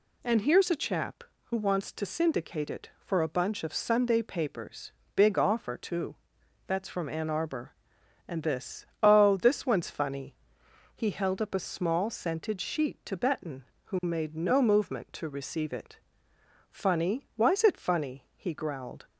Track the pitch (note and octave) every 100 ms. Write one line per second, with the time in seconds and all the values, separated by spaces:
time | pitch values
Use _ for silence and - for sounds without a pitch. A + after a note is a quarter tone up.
0 | _ _ A#3+ A#3 A3 F4 F#4 E4 - E3+
1 | B2+ - - _ _ A#3 G#3 G3 G3 -
2 | G3+ - E4+ F3+ - D#3 D3 C3 - _
3 | - F#3 D#3+ F3+ F#3 G#3 D#3+ - - A#3
4 | A#3+ A#3 A3+ F3 D3+ - G#2+ - - _
5 | _ - G#3+ F3+ D#3 A3 - B2 - F3
6 | C3 - _ _ _ _ - F#3+ F#3+ F3+
7 | D3+ D#3 D#3+ D#3 D#3+ B2+ C3 _ _ _
8 | _ _ - E3 D#3 C3 - - - _
9 | G#3 G#3+ G3+ G3 A#3+ D4 - G3 - -
10 | C#3 C#3 C3 _ _ _ _ - - _
11 | A3 - F#3+ F#3+ G#3 F#3 - - E3+ E3
12 | G#3+ - E3+ E3 - G3+ - - D#4 -
13 | - F#3 B3 - E3+ C3 - _ _ F#3
14 | F3 E3 D#3 D#3 E3+ C4+ A#3+ G#3 G3+ B2+
15 | - - D#3+ C#3 - D#3+ D#3 A#2+ - -
16 | _ _ _ _ _ _ _ - G3 E3
17 | F3 B3+ _ - A#3 G4 A4 - - E3+
18 | C#3 C3 _ _ F3+ D3+ D#3 C#3 B2 C3+
19 | -